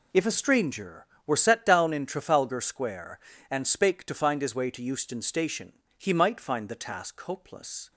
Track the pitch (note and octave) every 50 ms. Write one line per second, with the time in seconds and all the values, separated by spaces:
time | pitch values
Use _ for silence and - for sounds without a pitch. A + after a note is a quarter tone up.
0 | _ _ - F#3 F3+ A3+ G#3+ - - C#4+ C4+ B3 F#3+ C#3 A#2+ G#2+ G2+ F2 D#2+ -
1 | - _ _ _ _ - D3+ - - A3 A3+ A3 _ G3+ F#3 F3 E3 D#3+ D#3 D3
2 | C#3 - - D3 - - D#3+ C#3+ C3+ A#2+ B2+ B2 - - - - C3 A2+ G2 F2+
3 | E2 - - _ _ - - - - _ C#3 C3+ C3 - - - G3+ G3 F3+ -
4 | - - D3 - D#3 D3 D3 C#3+ C#3 B2+ G#2+ C3 B2+ B2+ - - A#2+ B2+ C3+ B2+
5 | - - B2+ A#2 G#2+ - - E3 E3 D3+ - - F#2+ F2+ _ _ _ _ _ _
6 | - F#3+ F3+ E3 E3+ G#3 A3+ - - - C3 A#2 G#2 G2 A#2 - - - G2+ F#2
7 | F#2+ - - - - - F#3 - _ - - - - - - - - - _